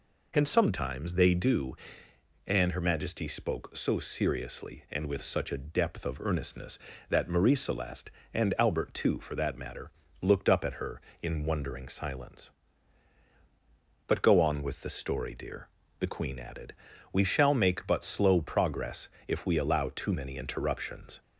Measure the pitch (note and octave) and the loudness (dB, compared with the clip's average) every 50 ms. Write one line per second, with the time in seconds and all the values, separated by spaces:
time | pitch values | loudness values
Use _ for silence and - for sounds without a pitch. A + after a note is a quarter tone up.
0 | _ _ _ _ _ _ - D3+ D3+ - - A#3 A3 B2+ F#2+ - C2+ C2+ C2 C2 | _ _ _ _ _ _ 0 2 2 4 4 4 4 4 0 -2 -4 -4 -4 -6
1 | D2 F2 F2+ F2+ F2+ F2+ F2+ F2 - C3 B2 D#2+ C2 C2 B1+ - - - - - | -6 -2 4 6 6 6 6 4 4 2 2 2 0 -4 -8 -10 -16 -18 -18 -20
2 | - - _ _ _ _ _ _ _ - G#2 G2 F#2 F2 E2 E2+ E2+ F2 E2 D#2 | -20 -20 _ _ _ _ _ _ _ -2 0 2 2 2 0 0 0 0 0 0
3 | D#2+ D#2 - - D#2+ - - - - - C2 B1+ - - - - - - A2+ F2 | -2 -4 -4 -4 -4 -4 -4 -4 -2 -4 -4 -4 -6 -8 -6 -2 0 0 0 2
4 | - - - - G#2+ E2+ C#2+ B1+ B1 A#1+ - - - - A#1+ B1+ - _ - D2+ | 2 2 2 4 2 2 2 0 -4 -4 -4 -4 -4 -8 -12 -14 -16 _ -6 -6
5 | D#2 D2 D2 C2+ - - - D#2+ D2+ - - C2+ C2+ D2 - E2+ E2+ E2 - - | -4 -2 -4 -2 -2 0 0 0 0 -2 -4 -6 -6 -2 0 0 0 0 -4 -6
6 | - C#2+ C2 C2 - G#2 F2+ D#2+ - - - - G#1 - - - - - - - | -6 -6 -6 -4 -2 0 0 0 0 -4 -6 -6 -6 -6 -6 -6 -6 -16 -18 -20
7 | - - - D#2+ - - F2 F2 F#2 A#2+ C#3+ C3 - - B1 A#1 A#1+ A#1+ - - | -6 0 0 0 0 2 2 4 4 6 4 4 2 0 -2 -4 -6 -8 -8 -10
8 | - - - - - _ - A#2+ A2+ G2+ F#2+ - A#2 A2 E2+ D#2+ D2 - - - | -10 -10 -18 -20 -20 _ -2 0 0 0 2 2 2 2 2 0 -4 -2 -6 0
9 | - A#2 D#2 - - - D2 C#2+ D2+ D2+ C2+ C2 C2 A#1 B1 C2 - - _ - | 0 0 0 0 -6 -6 -4 -2 -2 -2 -2 -6 -10 -10 -10 -12 -12 -14 _ -20
10 | _ _ _ - - F#2 G2+ G2 - - F#2+ F2 - C#2 C#2 - C#2+ B1+ B1+ - | _ _ _ -2 4 4 4 4 6 4 4 4 2 -6 -4 -6 -8 -8 -8 -12
11 | - - - _ - E2 E2 D2+ D2+ D#2 D#2+ D2+ C#2 C2+ B1 B1+ B1+ B1+ - - | -18 -20 -16 _ -4 -4 -2 -2 0 0 -2 -2 -2 -6 -8 -8 -8 -6 -6 -4
12 | - D2 C2+ B1+ B1 G1+ - - - - _ _ _ _ _ _ _ _ _ _ | -4 -6 -6 -8 -10 -12 -12 -14 -14 -16 _ _ _ _ _ _ _ _ _ _
13 | _ _ _ _ _ _ _ _ - _ _ _ _ _ _ _ _ _ _ _ | _ _ _ _ _ _ _ _ -20 _ _ _ _ _ _ _ _ _ _ _
14 | _ - - - - A2+ G#2 F2+ E2 D#2 D2 D2 C#2 C#2 C2+ - - D2 - - | _ 0 0 4 6 6 8 8 6 4 2 0 -2 -4 -6 -6 -8 -6 -6 -4
15 | - - C#2+ C2 A#1+ A#1+ A#1+ A#1 A#1 A#1+ - - - _ _ _ _ _ _ _ | -2 -2 -2 -2 -4 -6 -8 -10 -12 -12 -12 -14 -16 _ _ _ _ _ _ _
16 | F#2 F#2 - - E2 C#2 C2 B1 A#1+ A1 - A#1 A#1 - - _ - - - - | -6 -6 -4 -6 -6 -6 -6 -8 -10 -12 -12 -12 -14 -14 -16 _ -20 -20 -20 -20
17 | - - - G2 G2 F#2+ - - C#3+ C#3+ D3 B2 G#2 F#2 F2+ - - - F2+ D#2 | -20 -2 0 2 2 2 4 4 4 4 4 4 4 2 2 0 0 0 0 2
18 | - - - - G2+ F#2+ F#2+ F2 D#2+ - - G#2 F#2 E2 C#2 C#2 B1 A#1+ - - | 2 0 2 4 6 6 6 4 2 0 0 0 0 2 0 -4 -6 -4 -4 -4
19 | - - _ - - - D#2 - - F#2 E2+ D#2 C#2+ D2+ E2 D2 C#2+ C2 - - | -6 -6 _ -16 -6 -6 -6 -2 0 0 0 2 2 2 0 0 0 -2 -4 -4
20 | - G#2+ F#2 D2 C2+ C2+ C2+ C2+ C2 C2 - C#2 C#2 C#2 C2+ - - - A1+ G#1 | -2 -2 -2 -2 -2 -6 -6 -6 -6 -6 -4 -2 -2 -2 -2 -2 -6 -10 -10 -12
21 | G1+ G1+ - - _ _ _ | -12 -12 -12 -12 _ _ _